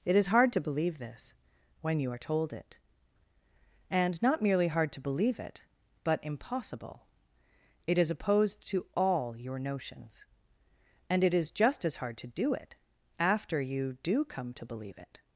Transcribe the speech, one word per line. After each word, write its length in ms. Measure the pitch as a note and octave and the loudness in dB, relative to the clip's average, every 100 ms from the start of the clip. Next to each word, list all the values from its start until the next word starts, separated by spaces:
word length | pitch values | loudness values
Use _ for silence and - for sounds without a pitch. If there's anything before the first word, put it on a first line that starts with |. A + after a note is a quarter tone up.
It 120 | - | 4
is 120 | F#3+ G3 | 4 4
hard 240 | A3+ B3+ | 4 4
to 80 | F#3 | 2
believe 360 | D3 C#3+ F3 D3+ | -2 -2 -2 -4
this, 380 | A#2 A#2 - - _ _ _ _ | -12 -12 -14 -14 _ _ _ _
when 180 | D#3+ D#3+ | -2 0
you 120 | B2+ | -2
are 80 | A#2+ | -4
told 360 | - D#3 D#3+ | -2 0 0
it. 260 | A2+ - - _ _ _ _ _ _ _ _ _ _ _ | -6 -12 -20 _ _ _ _ _ _ _ _ _ _ _
And 320 | F#3 F3+ E3+ | 0 0 2
not 200 | A#3+ D#4 | 2 2
merely 260 | G#3+ F#3+ F3 | 4 4 4
hard 240 | D#3 D#3 | 2 0
to 80 | - | -2
believe 380 | C#3 C#3 A#3 A#3 | -4 0 0 0
it, 240 | - - _ _ _ _ | -8 -12 _ _ _ _
but 200 | - D#3+ | -2 -2
impossible; 840 | D3+ D3 - B3 - A#2 A#2 - _ _ _ _ _ _ _ _ - | -2 -8 -6 -6 -6 -8 -12 -16 _ _ _ _ _ _ _ _ 0
it 100 | E3+ | 2
is 140 | D#3+ | 2
opposed 560 | D#3+ - G#3 G#3+ - - | 0 2 4 4 0 -2
to 160 | F#3 - | -2 -2
all 420 | - F#3+ E3+ A#2+ A#2 | 0 2 2 0 -6
your 220 | B2+ C3 | -8 -4
notions. 680 | C3+ C#3 - C3+ A2+ - - _ _ _ _ _ _ _ _ | -4 -4 -8 -14 -16 -18 -20 _ _ _ _ _ _ _ _
And 140 | F#3 | 4
it 100 | F#3 | 6
is 180 | F3 D#3+ | 4 2
just 340 | - A3+ - | 4 2 4
as 120 | E3 - | -2 -2
hard 200 | B2 A2+ | -6 -8
to 80 | B2 | -10
do 260 | E3+ C4+ | -2 -2
it, 220 | - - - _ _ _ - | -2 -6 -20 _ _ _ -2
after 440 | E3+ G#3 - D3+ | 0 0 0 -4
you 360 | C3 C3+ C3+ B2+ | -2 -2 -4 -4
do 220 | E3 B3 | 0 0
come 280 | D4+ - B2 | 0 -6 -8
to 120 | B2 | -10
believe 320 | A2+ A2+ G#2 F#2+ | -10 -10 -10 -14
it. 240 | F#2 - _ | -18 -20 _